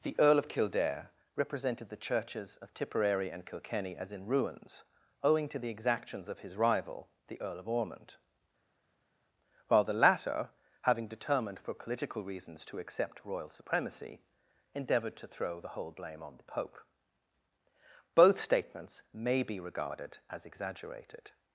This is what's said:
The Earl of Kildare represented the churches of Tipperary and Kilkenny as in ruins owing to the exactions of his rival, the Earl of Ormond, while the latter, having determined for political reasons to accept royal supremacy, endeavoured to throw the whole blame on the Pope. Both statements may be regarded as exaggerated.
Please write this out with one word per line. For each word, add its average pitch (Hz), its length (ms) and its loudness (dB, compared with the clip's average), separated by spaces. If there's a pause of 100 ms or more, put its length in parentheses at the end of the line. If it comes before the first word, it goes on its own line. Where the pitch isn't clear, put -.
The 143 140 -4
Earl 147 220 8
of 143 80 -2
Kildare 90 640 0 (240)
represented 127 540 -2
the 107 140 -10
churches 107 560 -4
of - 140 -16
Tipperary 101 560 2
and 87 160 -8
Kilkenny 92 500 -4
as 95 160 -6
in 95 140 -8
ruins 113 580 -2 (380)
owing 156 260 4
to 143 120 -6
the 120 100 -4
exactions 113 580 -2
of 101 120 -6
his 95 160 -10
rival, 98 520 2 (200)
the 113 120 -10
Earl 92 200 -4
of 95 80 -10
Ormond, 113 480 -4 (1500)
while 107 160 8
the 107 80 -2
latter, 123 560 2 (320)
having 117 260 2
determined 110 520 -2
for 110 140 -8
political 113 520 -6
reasons 92 400 -10
to 98 140 -8
accept - 440 -6
royal 90 240 -6
supremacy, - 720 -6 (540)
endeavoured 120 420 0
to - 120 -14
throw 87 340 -4
the 87 80 -10
whole 82 220 -6
blame 80 300 -10
on 73 140 -12
the - 160 -20
Pope. - 300 -6 (1300)
Both 185 280 10
statements - 600 0 (120)
may 123 300 0
be 107 180 -4
regarded 73 560 -6 (120)
as 87 160 -10
exaggerated. 85 840 -10 (220)